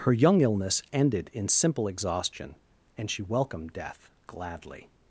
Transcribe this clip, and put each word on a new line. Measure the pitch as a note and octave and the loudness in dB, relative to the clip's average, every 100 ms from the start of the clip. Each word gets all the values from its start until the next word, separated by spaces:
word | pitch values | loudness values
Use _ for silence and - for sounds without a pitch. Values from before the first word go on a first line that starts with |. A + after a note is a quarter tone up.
Her | - | 2
young | A#2 D3+ G3 | 6 6 6
illness | B2+ G2+ F#2+ - - | 4 2 0 -2 -2
ended | C#3 C#3+ G2+ - | 2 2 2 -4
in | A2+ G2 | -6 -2
simple | - E3 C#3 G#2 | 2 2 0 -4
exhaustion, | F2+ G2+ F2 - - - - _ _ _ - | -2 -2 -2 -4 -8 -14 -14 _ _ _ -10
and | G#2+ | -8
she | - | -6
welcomed | G2 A#2 C3+ E2 D#2+ | -2 -2 -2 -6 -10
death | - D2 - _ _ | -10 -12 -14 _ _
gladly. | - E2 F2 E2 - C#2 - _ _ | -18 -12 -10 -10 -14 -18 -18 _ _